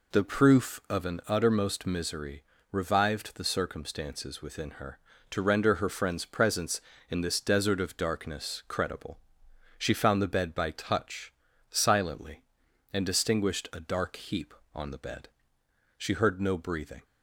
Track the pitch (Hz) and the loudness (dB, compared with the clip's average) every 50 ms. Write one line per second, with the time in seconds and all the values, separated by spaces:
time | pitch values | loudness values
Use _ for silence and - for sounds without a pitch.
0 | _ _ - 104 98 - - - 139 139 135 127 - - - - _ _ 104 98 | _ _ 2 2 2 2 2 6 8 8 8 8 6 0 -12 -14 _ _ -6 -4
1 | 87 90 87 85 - - 107 107 113 117 110 104 101 98 - - - 95 90 87 | -4 -4 -8 -8 -4 -2 0 4 4 4 4 4 2 0 -2 -4 -2 -2 -2 -2
2 | 82 - - 78 76 71 71 76 _ _ _ _ _ _ - 98 90 - 104 98 | -2 -4 -6 -6 -8 -8 -10 -14 _ _ _ _ _ _ -4 -4 0 2 4 4
3 | 101 107 107 107 - - - - 98 - - 98 90 85 - 85 76 - - - | 4 4 0 -2 -6 -12 -12 -6 -4 -2 0 0 -2 -2 -4 -10 -10 -8 -8 -8
4 | 76 73 73 - - 69 67 - - 73 - - 78 73 - - 69 67 - _ | -8 -8 -8 -10 -10 -10 -12 -10 -12 -10 -8 -8 -10 -10 -10 -12 -12 -12 -14 _
5 | _ _ - - _ _ - 107 95 101 104 107 104 110 101 85 104 90 - - | _ _ -20 -20 _ _ -4 0 4 4 4 6 6 4 4 4 0 -2 0 0
6 | 101 92 87 85 - _ - - 113 107 92 87 82 80 - - _ - - - | 0 0 0 -2 -6 _ 2 4 4 4 4 0 -4 -4 -6 -8 _ -18 -20 -20
7 | _ _ 85 90 87 87 - - _ - 104 101 98 104 101 92 92 85 - - | _ _ -4 -2 -2 0 -2 -2 _ 2 2 2 4 2 0 0 -2 -6 -4 -4
8 | 87 82 82 - - 78 76 73 - - - - - _ - - 87 - - - | -2 -2 -2 -4 -8 -10 -10 -8 -8 -10 -10 -10 -10 _ -2 -2 -2 -2 -4 -10
9 | - - - - _ _ _ _ - - - - - - - - - - 107 - | -12 -16 -16 -16 _ _ _ _ -20 -20 -20 -20 -20 -20 -12 -4 0 0 2 4
10 | - 113 101 98 101 90 87 95 90 82 78 - 85 80 - - - - 107 90 | 4 4 4 4 2 2 0 -2 -2 -2 -2 -4 -4 -4 -4 -10 -4 -2 -2 -2
11 | - - - - - - _ _ _ _ _ _ _ _ - - - 117 104 104 | -2 -6 -14 -14 -14 -16 _ _ _ _ _ _ _ _ -2 0 4 4 4 4
12 | 92 82 71 - 73 76 76 - _ _ _ _ _ _ _ _ _ _ - 98 | 2 -2 -6 -10 -12 -16 -18 -20 _ _ _ _ _ _ _ _ _ _ -4 -2
13 | 95 92 90 - - - 113 107 98 98 87 - - - - 85 82 - 95 90 | -2 0 0 0 2 2 2 2 2 0 0 -2 -8 -8 -14 -14 -6 -4 -2 -2
14 | 90 - - - - - 110 87 73 _ - _ _ _ _ 73 76 73 69 - | -2 -4 -6 -16 -8 -6 -6 -6 -6 _ -16 _ _ _ _ -8 -8 -8 -8 -10
15 | - - - - - - _ _ _ _ _ _ _ _ _ _ _ _ _ _ | -10 -12 -12 -12 -14 -20 _ _ _ _ _ _ _ _ _ _ _ _ _ _
16 | - - 98 - 113 104 92 92 98 95 95 87 - 90 85 78 76 - - - | -4 -2 0 4 4 2 2 2 0 0 0 0 -2 -4 -4 -4 -4 -8 -14 -20
17 | _ _ _ _ | _ _ _ _